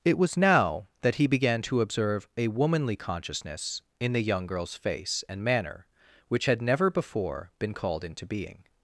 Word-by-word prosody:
It 170 0 +5
was 180 -3 +3
now 180 - +5
that 125 -1 +3
he 145 - +4
began 130 -4 +3
to 125 0 +1
observe 105 -2 -1
a 115 0 0
womanly 140 +1 +1
consciousness 85 -3 -6 0.2
in 120 0 0
the 120 - +3
young 100 -5 -1
girl's 90 -2 -5
face - - -3
and 95 +1 -8
manner 125 -1 0 0.4
which 120 +2 0
had 120 -3 +3
never 140 +11 +3
before 170 - -4
been 105 -1 -4
called 80 -3 -4
into 85 0 -10
being. 95 +1 -7
115 Hz, 175 wpm, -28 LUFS, 100-135 Hz, 0.4 s, It